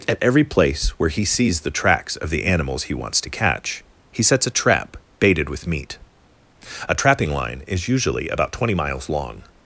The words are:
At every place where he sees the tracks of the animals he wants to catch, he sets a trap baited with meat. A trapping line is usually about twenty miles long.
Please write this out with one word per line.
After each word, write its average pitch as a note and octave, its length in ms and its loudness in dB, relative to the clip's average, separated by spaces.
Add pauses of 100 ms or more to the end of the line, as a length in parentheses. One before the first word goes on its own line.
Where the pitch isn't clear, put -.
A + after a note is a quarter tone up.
At B2 140 0
every B2+ 220 6
place - 480 2
where E2 180 0
he G2+ 160 -2
sees F2+ 360 2
the D#2 100 -4
tracks - 440 0
of - 160 -6
the D2+ 140 -2
animals C#2+ 380 0
he - 100 -6
wants A#1+ 280 -2
to - 80 -12
catch, - 540 -2 (280)
he A#2+ 120 -2
sets C3 240 4
a B2 40 -4
trap - 460 0 (220)
baited E2+ 280 4
with C2 200 -8
meat. D2+ 320 -6 (880)
A E2+ 60 2
trapping C3 360 2
line B1+ 360 -6
is F2 200 -2
usually A#2 400 0
about D2 240 -2
twenty A#2 220 0
miles D2 360 -2
long. B1+ 340 -6 (220)